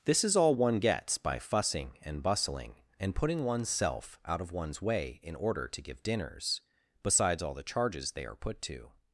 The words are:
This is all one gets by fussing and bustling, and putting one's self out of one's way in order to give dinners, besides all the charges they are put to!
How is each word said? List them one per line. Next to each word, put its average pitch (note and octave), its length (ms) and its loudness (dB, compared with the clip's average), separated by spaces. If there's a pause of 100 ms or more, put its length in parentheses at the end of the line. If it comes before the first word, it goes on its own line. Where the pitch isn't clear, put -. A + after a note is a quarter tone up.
This - 180 4
is G#3+ 120 2
all D#3+ 200 8
one A#2+ 260 4
gets - 380 2
by C2 220 -2
fussing D#2 600 -2
and D2 200 -6
bustling, C#2 540 -2 (220)
and G2 160 -2
putting D#3 300 0
one's A#2+ 240 0
self C2+ 560 -2
out E2+ 160 -2
of F2 100 -6
one's E2 320 -6
way F2+ 400 -2
in E2 140 -10
order D#2 320 -2
to - 140 -12
give C#2 200 -14
dinners, G2 600 -4 (420)
besides F2+ 380 6
all D2 120 -4
the C2+ 80 -10
charges F#2 500 -2
they C#2+ 120 -8
are A1 120 -10
put - 260 -8
to! A#1 300 -10 (220)